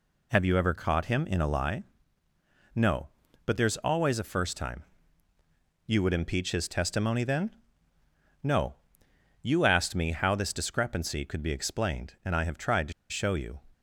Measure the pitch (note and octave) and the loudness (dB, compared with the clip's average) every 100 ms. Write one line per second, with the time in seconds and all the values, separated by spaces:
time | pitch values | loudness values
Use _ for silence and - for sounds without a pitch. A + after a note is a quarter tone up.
0 | _ _ _ G#2+ F#2 F2+ F2+ E2 - D#2+ | _ _ _ 2 4 4 4 0 0 0
1 | E2 A#2+ E3 F2+ D2+ C#2+ C#2+ A#2 - _ | 2 -2 0 0 0 0 -2 -4 -10 _
2 | _ _ _ _ _ _ _ A2+ A2+ C2+ | _ _ _ _ _ _ _ 2 2 2
3 | - _ _ _ - A#2 A2+ - B2+ E3 | -6 _ _ _ -4 2 2 0 -2 2
4 | D#3 A2+ G2 F#2+ F2+ - B1+ A#1+ - _ | 2 0 -2 -2 -2 -4 -8 -8 -16 _
5 | _ _ _ _ _ _ _ _ - A2 | _ _ _ _ _ _ _ _ 0 2
6 | F#2 F2 E2+ F2+ F2+ F2 - - G2+ A2 | 4 2 0 -2 -2 -4 -2 -4 -2 -2
7 | A2 A#2 A#2+ C#3 G#3 - _ _ _ _ | -2 -2 -2 -2 -4 -8 _ _ _ _
8 | _ _ _ _ C#3 B2+ C2 - _ _ | _ _ _ _ 0 0 0 -8 _ _
9 | _ _ _ _ A2+ D#3+ C3 F2+ - F2+ | _ _ _ _ 0 4 6 4 2 0
10 | E2 E2 F#2+ G2+ F#2+ - - - A#2+ F2 | 0 2 2 2 0 -4 -4 -2 -2 -2
11 | D#2+ D2+ C#2 E2+ D#2 C#2 - - G#2+ C2 | -4 -6 -6 -4 -4 -4 -6 -4 -4 -4
12 | C#2+ _ G2 E2+ D#2+ D#2+ - G#2+ D2+ - | -10 _ -2 0 -2 -4 -2 -2 -2 -10
13 | _ - G#2 F2+ A#1 C2 - _ | _ -4 -2 -2 -4 -12 -18 _